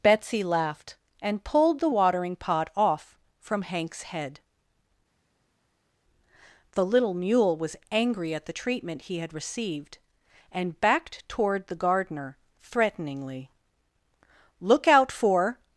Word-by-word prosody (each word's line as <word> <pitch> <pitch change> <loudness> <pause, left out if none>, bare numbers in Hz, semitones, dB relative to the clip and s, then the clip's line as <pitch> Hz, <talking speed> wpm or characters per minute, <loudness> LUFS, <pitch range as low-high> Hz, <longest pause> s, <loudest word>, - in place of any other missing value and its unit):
Betsy 215 0 +4
laughed 165 -4 -2 0.2
and 205 -1 -3
pulled 310 0 +4
the 325 - +2
watering 180 -7 +2
pot 160 -3 -2
off 200 -7 +1 0.2
from 210 -2 -4
Hank's 175 -2 -6
head. 150 -4 -8 2.3
The 190 - +2
little 230 -1 +3
mule 185 -1 +3
was 160 -1 -6
angry 215 -8 0
at 155 - -7
the 165 - -9
treatment 170 - -5
he 180 -3 -6
had 165 -1 -8
received 155 -1 -7 0.5
and 180 -3 -5
backed 315 - +2
toward 200 -3 -1
the 180 - -7
Gardener 165 -6 -2 0.3
threateningly. 140 - -3 1.1
"Look 245 - +4
out 275 -4 +8
for 200 +2 +2
185 Hz, 120 wpm, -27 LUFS, 160-220 Hz, 2.3 s, out